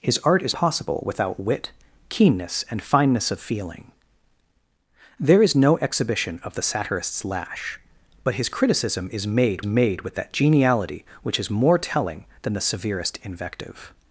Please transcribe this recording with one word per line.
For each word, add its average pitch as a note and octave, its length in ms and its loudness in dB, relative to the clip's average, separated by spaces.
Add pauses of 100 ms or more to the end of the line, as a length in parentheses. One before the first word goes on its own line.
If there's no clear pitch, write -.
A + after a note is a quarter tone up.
His - 220 0
art F3 180 4
is - 140 -4
possible - 520 -2
without F#2+ 360 -4
wit, G#2+ 320 -2 (360)
keenness, G#2 640 2
and G#2+ 120 -4
fineness C#3 480 2
of G2 100 -6
feeling. G2 500 -8 (1300)
There F#3 240 6
is F#3+ 120 4
no C#3+ 240 6
exhibition A2 640 -4
of - 120 -10
the F#2+ 80 -4
satirist's - 640 -4
lash, - 540 -6 (460)
but A#2+ 100 0
his B2+ 140 -4
criticism A#2 640 0
is G2+ 140 -6
made G#2+ 400 2
made G#2 360 2
with - 140 -8
that - 180 -8
geniality B2+ 720 2 (160)
which A2+ 180 -4
is G2 100 -6
more C3 280 4
telling G2 480 -4 (160)
than G#2+ 120 -2
the G2 60 -2
severest G2 600 -4
invective. - 720 -12 (160)